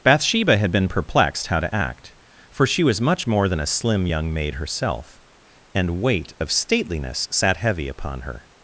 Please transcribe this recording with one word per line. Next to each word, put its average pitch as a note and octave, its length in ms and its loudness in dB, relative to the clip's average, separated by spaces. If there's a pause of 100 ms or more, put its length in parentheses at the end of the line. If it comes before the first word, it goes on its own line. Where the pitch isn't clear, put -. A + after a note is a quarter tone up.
Bathsheba D#3 540 4
had G2+ 140 2
been F#2+ 160 2
perplexed F2+ 600 0
how E2 120 0
to D#2+ 140 -2
act, D2+ 400 -6 (360)
for - 180 2
she - 160 0
was A2+ 160 4
much C#3+ 280 0
more G#2 200 2
than F2+ 120 0
a D2 80 -2
slim G#2 400 0
young D#2+ 280 -2
maid D2+ 220 -2
herself, D2 680 -6 (520)
and F2+ 280 0
weight G#2+ 380 0
of D#2+ 120 -4
stateliness D#2+ 800 -2
sat - 280 0
heavy F2 300 -2
upon C2 340 -8
her. A#1+ 280 -12 (140)